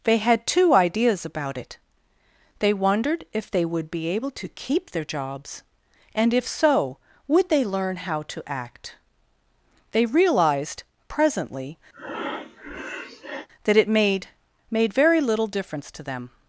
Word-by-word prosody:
They 225 0 +4
had 230 +1 +2
two 360 -2 +5
ideas 190 +1 +3
about 145 -5 -6
it: - - -13 0.8
they 205 0 +3
wondered 210 +11 0
if 220 - -4
they 180 -5 +1
would 165 -1 -4
be 165 -1 -4
able 220 +11 -2
to - - -9
keep 340 +7 -3
their 165 -3 -4
jobs, 140 -1 -7 0.5
and 225 +2 +3
if 250 0 +1
so, 270 - +2 0.3
would 360 +6 +4
they 300 -5 +4
learn 190 -3 -3
how 155 -4 -4
to - - -10
act. 125 -4 -9 1.0
They 230 +2 +3
realized, 175 - +3 0.3
presently, 165 - -2 1.9
that 210 0 +3
it 215 0 +6
made 200 -4 +3 0.4
made 225 -2 +1
very 320 +4 +6
little 225 -5 +1
difference 190 -8 -7
to 155 - -14
them. 125 -3 -8
200 Hz, 140 wpm, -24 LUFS, 155-240 Hz, 1.9 s, it